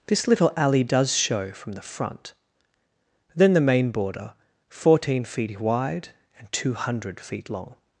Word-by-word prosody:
This 210 Hz, +1 st, +1 dB
little 210 Hz, -9 st, +4 dB
alley 140 Hz, -3 st, +3 dB
does 130 Hz, +1 st, +1 dB
show 95 Hz, -5 st, 0 dB
from 100 Hz, +2 st, -13 dB
the 95 Hz, -, -13 dB
front. -, -, -9 dB, 1.0 s
Then 190 Hz, +2 st, +6 dB
the 170 Hz, -, +5 dB
main 125 Hz, -3 st, +3 dB
border, 100 Hz, -4 st, -6 dB, 0.3 s
fourteen 155 Hz, -6 st, +2 dB
feet 110 Hz, -2 st, -7 dB
wide 125 Hz, +9 st, -3 dB, 0.3 s
and 110 Hz, -5 st, -23 dB
two 130 Hz, -, -2 dB
hundred 115 Hz, -6 st, -6 dB
feet -, -, -11 dB
long. -, -, -10 dB
125 Hz, 150 wpm, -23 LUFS, 110-155 Hz, 1.0 s, Then